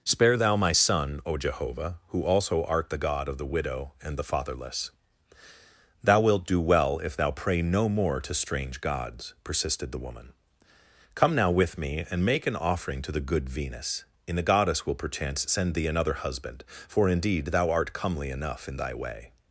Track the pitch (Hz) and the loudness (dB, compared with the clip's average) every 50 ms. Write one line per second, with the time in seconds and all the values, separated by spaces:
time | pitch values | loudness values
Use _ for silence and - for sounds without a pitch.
0 | _ - - - 117 117 123 117 113 107 104 104 98 87 85 - - - 101 82 | _ -2 2 4 6 6 6 4 4 4 4 4 4 4 4 4 4 4 2 0
1 | 73 69 71 71 - 80 78 73 65 - - - 71 62 62 - 78 87 87 - | 0 -2 -4 -6 -4 -4 -4 -2 -2 -4 -2 -2 -4 -4 -4 -4 -6 -6 -8 -10
2 | _ _ - 90 - 85 92 101 98 - 87 80 82 82 82 82 82 _ 78 73 | _ _ -4 -2 2 4 2 2 2 2 0 0 0 0 0 0 0 _ -4 -2
3 | 76 78 73 71 71 71 69 67 73 67 73 82 73 69 65 65 69 69 _ _ | -2 -2 -2 -2 -4 -6 -6 -6 -6 -4 -2 -2 -2 -2 -4 -4 -6 -10 _ _
4 | - 78 73 69 71 - 71 71 67 65 64 62 62 64 - - - - _ _ | -10 -6 -6 -6 -4 -2 -2 -2 -2 -4 -8 -8 -10 -8 -8 -8 -8 -8 _ _
5 | _ _ _ _ _ _ _ - - - - - - - _ _ _ _ _ _ | _ _ _ _ _ _ _ -20 -20 -20 -20 -20 -20 -20 _ _ _ _ _ _
6 | - 98 101 107 110 110 104 98 87 - 95 87 82 80 90 82 73 69 73 78 | 4 6 6 8 6 6 4 2 2 0 0 2 4 6 6 6 6 2 0 -2
7 | 85 78 - - 76 73 71 - - 101 92 85 85 85 87 101 113 107 104 107 | -4 -6 -2 0 0 0 -2 -2 -2 0 0 0 2 2 2 2 2 2 2 2
8 | 98 82 69 65 - - 78 - - - - 69 67 65 64 - - 78 71 65 | 0 0 0 -2 -4 -4 -6 -6 -4 -4 -4 -4 -4 -6 -8 -6 -4 -4 -4 -4
9 | 62 58 60 60 - - - _ _ - - - - 78 - - - 64 67 65 | -6 -8 -10 -12 -16 -16 -18 _ _ -6 -4 -4 -2 -2 -4 -4 -6 -8 -8 -8
10 | 62 62 58 57 58 62 - _ _ _ _ _ _ _ _ _ _ _ _ _ | -8 -10 -12 -14 -18 -20 -20 _ _ _ _ _ _ _ _ _ _ _ _ _
11 | _ _ _ - 143 147 165 131 101 90 87 92 90 82 - - 73 69 73 80 | _ _ _ 4 4 4 6 4 4 6 6 6 4 4 2 -4 -4 -4 -2 -4
12 | 85 - 90 87 90 113 135 156 - 143 117 - 82 85 90 85 - - 71 67 | -4 -2 0 2 4 4 2 2 0 -2 -2 0 0 0 0 0 -2 -6 -6 -6
13 | 67 - - 76 69 65 82 78 67 64 65 76 71 64 60 58 - - - - | -6 -4 -4 -4 -2 0 0 0 0 -2 -6 -6 -6 -6 -8 -8 -8 -8 -8 -8
14 | - _ _ _ _ - 85 87 82 98 98 101 101 90 80 - - 76 71 - | -10 _ _ _ _ -4 -4 0 2 4 4 4 4 2 0 0 -2 -4 -4 -4
15 | - 76 - - 76 71 71 - - - - 101 92 87 78 85 80 80 78 82 | -4 -6 -4 -4 -4 -4 -4 -4 -2 -2 0 0 0 0 0 0 0 0 0 0
16 | 78 78 71 - - 76 67 69 - 64 62 - - - - - - _ - 110 | 0 0 -2 -2 -4 -6 -6 -6 -10 -10 -12 -12 -18 -18 -18 -20 -18 _ 2 4
17 | 104 92 90 87 85 107 98 82 69 - 92 90 87 82 82 85 82 - - - | 4 4 4 2 2 2 0 0 0 0 0 2 2 2 2 0 0 -2 -4 -4
18 | - 95 87 71 71 67 65 67 76 71 58 - - - 67 65 67 65 60 60 | -4 -2 -2 -2 -4 -6 -6 -4 -6 -6 -6 -8 -10 -10 -6 -6 -6 -6 -6 -6
19 | 60 60 55 53 - - _ _ _ _ | -8 -8 -8 -10 -14 -20 _ _ _ _